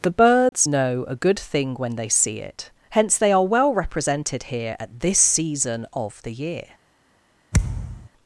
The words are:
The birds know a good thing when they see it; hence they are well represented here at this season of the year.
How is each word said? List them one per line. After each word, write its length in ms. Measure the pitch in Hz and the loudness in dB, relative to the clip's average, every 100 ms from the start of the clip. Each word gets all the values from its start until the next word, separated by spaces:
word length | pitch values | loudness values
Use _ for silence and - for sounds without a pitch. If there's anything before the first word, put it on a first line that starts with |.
The 80 | 180 | -2
birds 560 | 175 233 247 254 - | 4 6 6 4 2
know 400 | 147 143 131 123 - | 0 2 0 -2 -6
a 80 | 131 | 0
good 220 | 180 196 | 0 0
thing 360 | - 151 135 | -2 -2 -2
when 220 | 123 123 117 | -4 -6 -6
they 100 | 113 | -2
see 320 | - 113 107 | 0 0 -4
it; 320 | 98 - - _ _ | -12 -14 -20 _ _
hence 260 | 226 214 - | 0 2 2
they 160 | 208 | 4
are 100 | 190 | 4
well 300 | 190 233 285 | 4 2 2
represented 680 | 208 160 165 147 143 147 127 | 2 -2 -4 -2 -2 -4 -6
here 340 | - 120 113 - | -6 -6 -6 -8
at 220 | 113 120 | -12 -4
this 180 | 170 196 | 0 2
season 680 | - - 160 147 135 113 113 | 2 2 -2 -2 -2 -4 -6
of 300 | 135 107 - | -6 -6 -8
the 100 | 120 | -14
year. 360 | 117 156 160 - - _ _ _ _ _ _ _ - - - - - - _ | -8 -8 -8 -12 -20 _ _ _ _ _ _ _ 0 2 -6 -8 -12 -18 _